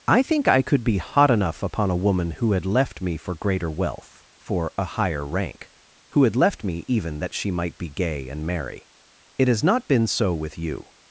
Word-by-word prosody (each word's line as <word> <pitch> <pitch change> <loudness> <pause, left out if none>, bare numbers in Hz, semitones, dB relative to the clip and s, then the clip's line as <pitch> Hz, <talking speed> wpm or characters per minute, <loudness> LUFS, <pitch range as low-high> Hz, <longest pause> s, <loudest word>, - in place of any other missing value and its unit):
I 250 - +6
think 295 -1 0
I 130 - +7
could 135 -2 +1
be 115 -4 +2
hot 145 +10 +4
enough 100 -8 0
upon 105 -2 -1
a 90 - +1
woman 90 -2 +1
who 110 +6 -1
had 95 -1 -1
left 125 +6 +1
me 90 -3 -2
for 90 - -7
greater 95 -1 -1
wealth, 80 - -6
for 85 -3 -3
a - - 0
higher 70 -2 -2
rank, 70 - -5 0.4
who 145 - +5
had 120 -3 +3
left 135 - +3
me 85 -4 -4
even 85 -12 -1
that - - -5
she 100 - -2
might 85 -1 -4
be 85 - -7
gay 70 -2 -4
and 75 +4 -7
merry. 80 -6 -5 0.5
It 130 - +4
has 120 -4 +2
not 225 +9 +3
been 120 -5 +4
so 100 -5 +1
with 80 -1 -6
you." 80 -1 -7
95 Hz, 215 wpm, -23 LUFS, 80-120 Hz, 0.5 s, I